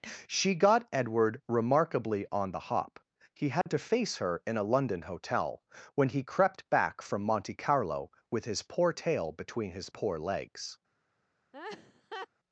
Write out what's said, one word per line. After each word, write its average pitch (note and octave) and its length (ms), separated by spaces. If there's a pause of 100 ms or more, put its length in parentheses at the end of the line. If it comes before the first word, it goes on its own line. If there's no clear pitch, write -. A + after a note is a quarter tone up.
(240)
She - 300
got G3+ 360
Edward A2+ 560
remarkably A#2 840
on G2 220
the E2+ 200
hop. - 260 (360)
He D3+ 140
had E3+ 200
to D#3 80
face A3+ 400
her F2 300
in A2+ 100
a G#2+ 60
London G#2+ 400
hotel, E2+ 580 (320)
when C#3 160
he C3+ 140
crept - 480
back G#2 320
from G#2 180
Monte G#2+ 320
Carlo F2+ 560 (220)
with A2+ 140
his G#2+ 180
poor F3 300
tail G2 420
between G2 380
his F2+ 180
poor F2+ 320
legs. D#2+ 580 (1700)